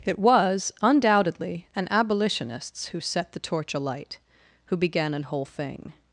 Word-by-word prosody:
It 190 - -1
was, 195 -4 +4
undoubtedly, 205 - +3
an 190 -2 -2
Abolitionists 210 - 0
who 175 - -8
set 170 +1 -3
the - - -9
torch 160 -3 -4
alight, 140 -3 -6 0.5
who 185 - -2
began 170 -4 0
an 145 0 -4
whole 145 -1 -5
thing. 140 +1 -10
175 Hz, 145 wpm, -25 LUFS, 150-205 Hz, 0.5 s, was